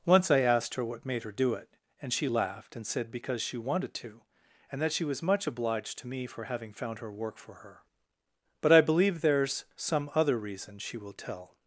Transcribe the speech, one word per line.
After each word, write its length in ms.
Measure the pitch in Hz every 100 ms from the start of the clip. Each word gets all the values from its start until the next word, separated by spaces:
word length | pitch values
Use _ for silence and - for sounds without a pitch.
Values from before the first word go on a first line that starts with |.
Once 260 | - 185 180
I 80 | 139
asked 360 | 123 120 -
her 80 | -
what 220 | 117 117
made 180 | 131 127
her 80 | 110
do 220 | 104 131
it, 160 | 104 - _ _ _
and 100 | 135
she 160 | -
laughed 520 | 139 117 95 98 - 120
and 100 | 110
said 240 | 135 113
because 300 | 117 - 120
she 160 | - 123
wanted 360 | 117 175 135
to, 260 | - 110 110 _ _ _ _ _
and 100 | 135
that 100 | 156
she 120 | -
was 180 | 156 135
much 260 | 165 196 151
obliged 500 | 120 117 110 - -
to 100 | 123
me 180 | 131 127
for 180 | -
having 300 | 110 120 110
found 260 | 104 120 110
her 120 | 113
work 260 | 101 110 -
for 180 | - 101
her. 240 | 104 95 _ _ _ _ _ _ _ _
But 100 | 151
I 100 | 160
believe 400 | 151 160 196 170
there's 440 | 156 143 139 - - -
some 340 | - 151 147
other 240 | 156 151 120
reason 400 | 104 95 - 101
she 200 | - 113
will 160 | 101
tell. 400 | - - 92 90 _